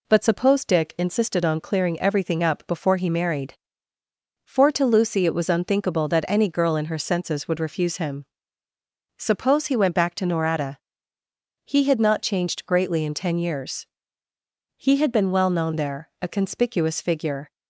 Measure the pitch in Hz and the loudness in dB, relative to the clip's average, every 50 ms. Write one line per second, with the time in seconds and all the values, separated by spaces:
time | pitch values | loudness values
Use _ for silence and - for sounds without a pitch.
0 | _ _ 214 208 - - 208 - - 262 277 269 - - 185 165 160 - - - | _ _ 2 4 4 2 0 2 4 2 2 2 2 2 2 2 2 -2 -4 -4
1 | 180 180 - - 226 - - 185 170 160 156 165 - - 214 190 185 175 165 - | -4 -2 0 -2 -4 0 0 0 0 2 0 -2 -2 -2 -2 0 0 0 -2 0
2 | - 196 196 202 185 - 170 160 175 165 151 - - - 175 - - 185 190 180 | -2 0 0 0 -2 -2 -2 0 0 0 0 -2 -4 -6 -6 -2 0 0 0 2
3 | 185 175 165 165 175 175 160 143 135 - - _ _ _ _ _ _ _ _ _ | 0 -2 0 0 0 -2 -2 -4 -6 -8 -12 _ _ _ _ _ _ _ _ _
4 | _ _ _ _ _ _ _ _ _ _ - - 269 302 294 - 277 247 226 214 | _ _ _ _ _ _ _ _ _ _ 2 4 4 4 4 2 2 4 4 4
5 | 226 - - 262 185 170 - 170 165 - 170 175 180 - 202 202 - 180 160 165 | 4 4 0 2 2 2 0 0 0 0 0 0 0 0 -2 -2 0 -2 -2 -2
6 | 151 151 170 160 - - 196 214 220 185 - 180 170 170 156 151 151 156 160 156 | -2 0 0 -2 0 0 0 0 0 0 0 0 0 0 0 -2 -2 -4 -6 -6
7 | - - 175 175 - - 156 147 - - 160 160 160 151 - - 175 175 - - | -4 -2 -4 -4 -2 -4 -4 -4 -2 -4 -4 -2 -4 -6 -2 -2 -2 -2 -2 -4
8 | 170 147 139 143 139 _ _ _ _ _ _ _ _ _ _ _ _ _ _ _ | -6 -6 -6 -8 -12 _ _ _ _ _ _ _ _ _ _ _ _ _ _ _
9 | _ _ _ _ - - 208 - - 254 285 302 294 - 269 226 202 180 165 180 | _ _ _ _ -2 -2 -2 0 2 2 2 2 2 -2 0 2 2 2 2 0
10 | 170 175 _ - 185 180 175 160 160 160 165 156 143 135 139 _ _ _ _ _ | 0 0 _ -4 -2 -2 0 0 0 0 0 -2 -4 -6 -8 _ _ _ _ _
11 | _ _ _ _ _ _ _ _ _ _ _ _ _ - - 285 277 269 269 214 | _ _ _ _ _ _ _ _ _ _ _ _ _ 0 0 2 4 2 2 2
12 | 220 214 214 208 - - 208 185 180 175 - - - - 180 180 185 - 170 160 | 4 2 2 0 -2 -4 -2 -2 -2 -2 -4 -8 -4 0 0 0 2 0 -2 -2
13 | 156 151 151 - - 175 170 170 170 175 156 139 131 - - - - _ _ _ | -2 -2 -4 -4 -2 -2 -2 0 -2 -2 -4 -6 -8 -8 -12 -12 -14 _ _ _
14 | _ _ _ _ _ _ _ _ _ _ _ _ _ _ _ _ - 269 277 277 | _ _ _ _ _ _ _ _ _ _ _ _ _ _ _ _ 0 2 2 2
15 | 302 262 - 220 196 185 185 190 185 185 180 170 160 160 160 151 147 143 139 143 | 2 0 2 0 0 2 2 2 2 2 0 0 0 -2 -2 -2 -4 -4 -4 -8
16 | 156 _ _ _ - 175 - 202 196 - - - 240 240 - 170 160 160 156 - | -10 _ _ _ -10 -6 -2 -2 -2 -2 0 -2 -2 0 0 -2 -2 0 -2 -4
17 | - 180 170 156 - 156 139 135 143 _ _ _ _ | -2 -2 -2 -2 -2 -4 -4 -6 -8 _ _ _ _